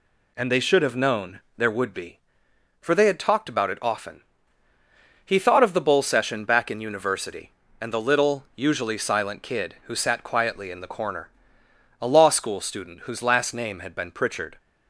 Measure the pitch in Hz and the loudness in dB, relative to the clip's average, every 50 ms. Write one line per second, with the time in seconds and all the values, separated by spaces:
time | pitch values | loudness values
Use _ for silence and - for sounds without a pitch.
0 | _ _ _ _ _ _ _ - 123 127 123 131 123 - 196 185 151 131 117 127 | _ _ _ _ _ _ _ -6 -2 0 0 0 2 4 4 4 4 2 0 0
1 | 131 135 123 107 95 90 98 - _ _ _ - 117 117 104 120 127 110 95 95 | 0 2 0 0 -4 -8 -14 -20 _ _ _ 0 0 2 2 0 -2 -2 -4 -12
2 | 87 85 - _ _ _ _ _ _ _ _ _ _ _ _ _ - - 170 196 | -12 -12 -16 _ _ _ _ _ _ _ _ _ _ _ _ _ -2 0 4 4
3 | 214 208 185 - - - 208 214 - - 117 107 101 92 101 - - 117 110 - | 4 4 2 0 0 0 0 0 -2 -4 -2 -2 0 0 -4 -2 -2 -2 -2 -4
4 | - 82 78 - _ _ _ _ _ _ _ _ _ _ _ _ _ _ _ _ | -8 -16 -16 -18 _ _ _ _ _ _ _ _ _ _ _ _ _ _ _ _
5 | _ _ _ _ _ - 190 190 - - - 240 254 202 170 180 147 151 143 139 | _ _ _ _ _ -2 0 2 4 4 6 6 6 4 2 0 4 4 4 4
6 | 131 - - 113 107 - 120 107 107 104 117 120 120 - 113 107 110 107 104 98 | 4 2 0 0 0 0 -8 -8 0 2 2 2 2 -2 -10 -8 -8 -10 -10 -6
7 | 92 98 95 - - - - 80 80 _ _ _ _ _ _ _ 113 113 110 113 | -4 -4 -4 -4 -6 -10 -12 -14 -18 _ _ _ _ _ _ _ -8 -4 -4 -2
8 | 110 127 147 143 143 147 143 135 135 _ _ - 127 151 151 - 123 110 110 101 | 2 2 4 4 4 2 0 -4 -8 _ _ -2 -2 0 0 0 -2 -4 -4 -4
9 | - - 104 104 104 101 104 - - - 127 110 92 85 - - _ - 117 - | -2 0 0 0 0 -2 -6 -10 -10 -8 -6 -6 -6 -6 -8 -18 _ -8 -6 -2
10 | - 135 117 - _ - - 117 117 113 101 - 101 92 90 90 90 - - - | 0 -2 -2 -2 _ -2 -2 0 0 0 -4 -8 -12 -12 -10 -12 -12 -14 -8 -6
11 | 110 101 95 82 85 - _ _ _ _ _ _ _ _ _ _ _ _ _ _ | -4 -4 -4 -6 -10 -12 _ _ _ _ _ _ _ _ _ _ _ _ _ _
12 | 117 123 139 156 160 151 143 - - 117 101 92 - - - 104 92 87 85 80 | -4 4 6 8 8 8 4 0 -2 -4 -6 -4 -6 -8 -8 -8 -10 -10 -16 -14
13 | - - 117 - 120 123 123 120 113 - - 120 120 110 98 87 90 92 82 - | -10 -10 -8 -2 2 2 2 2 2 -4 -6 -6 -6 -6 -8 -8 -12 -10 -8 -8
14 | 90 87 _ - 131 117 - - 82 78 - - _ _ _ _ _ | -8 -8 _ -2 -2 -2 -2 -6 -10 -10 -12 -20 _ _ _ _ _